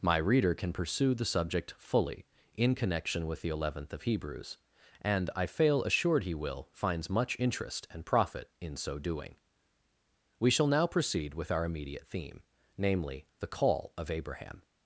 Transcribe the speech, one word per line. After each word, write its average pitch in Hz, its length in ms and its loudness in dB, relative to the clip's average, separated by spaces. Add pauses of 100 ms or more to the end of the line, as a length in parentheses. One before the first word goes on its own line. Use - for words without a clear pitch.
My 82 160 4
reader 92 380 4
can 87 180 -2
pursue 131 400 0
the 113 120 0
subject 85 520 0
fully, - 480 0 (300)
in 123 200 2
connection 85 520 -2
with 80 140 -4
the 85 80 -2
eleventh 76 440 -4
of 85 100 -10
Hebrews; 76 540 -4 (440)
and 98 340 2
I 92 100 0
fail 147 380 2
assured 156 400 2
he 87 100 -2
will 73 380 -4
finds 85 380 -2
much 110 300 0
interest - 520 -4
and 82 140 -10
profit, 87 440 2 (100)
in 78 180 -6
so 73 200 -4
doing. 73 380 -4 (1040)
We 120 100 6
shall 147 180 4
now 151 200 4
proceed 76 480 0
with 80 160 -4
our 85 140 2
immediate 73 420 -6
theme, 80 340 -8 (360)
namely, 90 500 0 (120)
the - 80 -4
call - 480 0
of 85 140 -4
Abraham. - 540 -6 (220)